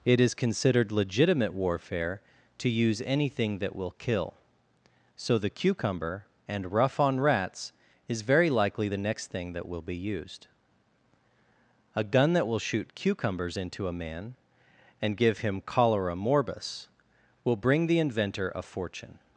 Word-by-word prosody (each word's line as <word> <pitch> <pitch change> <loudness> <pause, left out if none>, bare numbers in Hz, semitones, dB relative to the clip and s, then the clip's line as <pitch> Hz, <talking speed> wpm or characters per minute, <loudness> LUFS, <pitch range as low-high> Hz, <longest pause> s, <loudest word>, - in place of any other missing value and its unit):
It 125 0 +6
is 125 -1 +6
considered 120 -1 +2
legitimate 105 - +3
warfare 90 0 -3 0.4
to 125 - 0
use 115 0 +2
anything 125 -7 0
that - - -4
will 95 -2 -6
kill, - - -1 0.8
so 120 - +1
the 105 -1 -1
cucumber 100 - -2 0.2
and 100 -3 -5
rough 130 +7 +2
on 135 -2 +4
rats 130 -10 +1 0.4
is 115 -2 -4
very 150 +9 +6
likely 105 -4 +1
the 100 0 -2
next 105 +2 -3
thing 90 -1 -7
that 85 -1 -8
will 85 -1 -7
be 90 +2 -7
used. 100 +3 -7 1.5
A 110 - +1
gun 130 +9 +5
that 175 - +3
will 115 -1 0
shoot 110 0 -3
cucumbers 100 - -2
into 95 0 -5
a - - -4
man, 85 +8 -9 0.7
and 105 -1 -1
give 115 -5 +4
him 95 -3 -3
cholera 105 -8 +2
morbus, 100 - -1 0.6
will 120 -1 +2
bring 140 +10 +3
the 170 0 +4
inventor 105 - -1
a - - -6
fortune. - - -10
105 Hz, 150 wpm, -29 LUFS, 95-125 Hz, 1.5 s, It